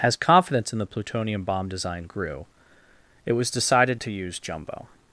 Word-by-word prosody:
As 120 0 +5
confidence 160 - +4
in 110 - -3
the 105 - -2
plutonium 105 0 -5
bomb 95 0 -3
design 90 -2 -6
grew - - -8 0.8
it - - +1
was 120 +1 0
decided 125 0 +4
to 110 - -6
use 95 -3 -7
Jumbo. - - -10
110 Hz, 165 wpm, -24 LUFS, 95-120 Hz, 0.8 s, As